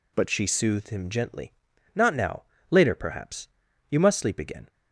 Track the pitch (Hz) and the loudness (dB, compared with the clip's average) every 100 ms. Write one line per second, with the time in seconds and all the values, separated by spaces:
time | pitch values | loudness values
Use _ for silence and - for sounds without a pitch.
0 | _ - 95 - 98 - 113 104 - 104 | _ -2 0 0 -2 0 0 0 -4 -8
1 | 90 117 120 - 64 _ _ _ _ 190 | -4 -4 -4 -8 -12 _ _ _ _ 0
2 | 233 139 90 - _ _ _ 175 143 - | 2 2 -2 -4 _ _ _ 6 6 2
3 | 82 - - - - _ _ _ _ 147 | -6 -8 -12 -14 -16 _ _ _ _ 2
4 | 196 - 113 - 73 - - _ _ | 2 2 -4 -4 -10 -12 -16 _ _